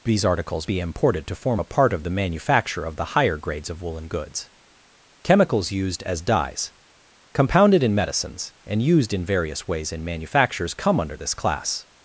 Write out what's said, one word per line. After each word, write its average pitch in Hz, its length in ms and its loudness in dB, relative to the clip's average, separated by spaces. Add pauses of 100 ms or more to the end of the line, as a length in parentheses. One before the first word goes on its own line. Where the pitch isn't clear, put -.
These 110 220 2
articles 85 420 0
be 92 140 -2
imported 85 460 0
to - 80 -6
form 120 240 -2
a 85 80 0
part 131 280 2
of 82 100 -4
the 87 80 -4
manufacture 92 720 0
of 80 120 -8
the 82 200 -6
higher 107 200 2
grades 78 340 -6
of 82 100 -10
woolen 80 280 -8
goods. - 420 -8 (720)
Chemicals 165 480 4
used 95 320 -2
as 87 180 -4
dyes, 85 520 -2 (600)
compounded 180 500 4
in 107 120 4
medicines, - 580 -2 (140)
and 107 160 0
used 147 300 4
in 92 120 -2
various 82 440 -2
ways 80 240 -4
in 80 100 -6
manufactures 85 720 0
come 196 240 0
under 73 180 -4
this - 180 -6
class. - 520 -4 (180)